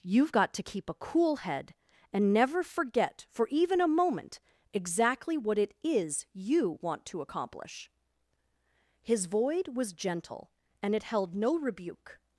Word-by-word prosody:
"You've 245 Hz, -, +3 dB
got 195 Hz, -5 st, +4 dB
to 200 Hz, -, -5 dB
keep 195 Hz, -4 st, -9 dB
a -, -, -4 dB
cool 320 Hz, -, +2 dB
head -, -, -6 dB, 0.4 s
and 200 Hz, 0 st, +4 dB
never 270 Hz, +11 st, +4 dB
forget 255 Hz, -10 st, -1 dB
for 230 Hz, -1 st, 0 dB
even 360 Hz, +5 st, +3 dB
a 350 Hz, -, +5 dB
moment 350 Hz, +3 st, +1 dB, 0.3 s
exactly 230 Hz, -, +1 dB
what 215 Hz, -5 st, -1 dB
it 205 Hz, 0 st, +2 dB
is 165 Hz, -, 0 dB
you 305 Hz, -, +1 dB
want -, -, -5 dB
to -, -, -7 dB
accomplish." -, -, -9 dB, 1.1 s
His 230 Hz, -5 st, +1 dB
void 280 Hz, -, 0 dB
was 250 Hz, -7 st, -3 dB
gentle, 170 Hz, -1 st, -6 dB, 0.3 s
and 205 Hz, +1 st, 0 dB
it 215 Hz, -, 0 dB
held 195 Hz, -5 st, -2 dB
no 245 Hz, +11 st, +2 dB
rebuke. 195 Hz, -, -8 dB
230 Hz, 150 wpm, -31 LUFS, 200-310 Hz, 1.1 s, a